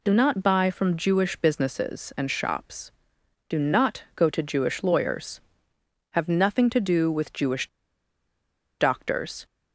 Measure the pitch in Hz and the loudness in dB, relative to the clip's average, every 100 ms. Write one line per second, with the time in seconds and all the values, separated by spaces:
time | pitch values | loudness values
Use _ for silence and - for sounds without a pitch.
0 | - 208 277 240 196 190 185 - 190 165 | 2 4 4 2 2 2 0 0 -2 0
1 | 190 190 185 - 160 151 135 - - - | 0 2 0 2 0 2 -4 -2 -6 -6
2 | - - 135 - - 73 - - - _ | -10 -6 -4 -4 -4 -6 -8 -16 -16 _
3 | _ _ _ _ _ 160 147 185 262 - | _ _ _ _ _ -2 2 2 0 -4
4 | - - 160 - 147 139 131 - 185 165 | -20 0 0 0 -4 -2 -2 -2 0 0
5 | - - - - _ _ _ _ _ _ | 0 -6 -8 -14 _ _ _ _ _ _
6 | _ 175 160 170 196 - 247 247 190 170 | _ -2 0 2 2 2 2 2 2 2
7 | 165 156 151 - 135 131 - _ _ _ | 2 -2 -4 -2 -2 -2 -6 _ _ _
8 | _ _ _ _ _ _ _ _ 143 127 | _ _ _ _ _ _ _ _ 0 0
9 | - 71 - - - _ _ | -4 -6 -6 -12 -16 _ _